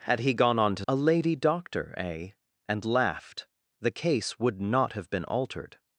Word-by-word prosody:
Had 125 - +1
he 135 +3 +2
gone 120 0 +4
on 105 -2 +3
to 100 +1 -8
"A 135 - +2
lady 165 +3 +3
doctor, 160 +2 -1
eh?" 90 -1 -7 0.4
and 105 +1 -2
laughed, 125 +3 -1 0.3
the - - +1
case - - -1
would 110 -4 -1
not 120 +4 +1
have 105 -5 -9
been - - -3
altered. - - -5
120 Hz, 180 wpm, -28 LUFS, 105-135 Hz, 0.4 s, gone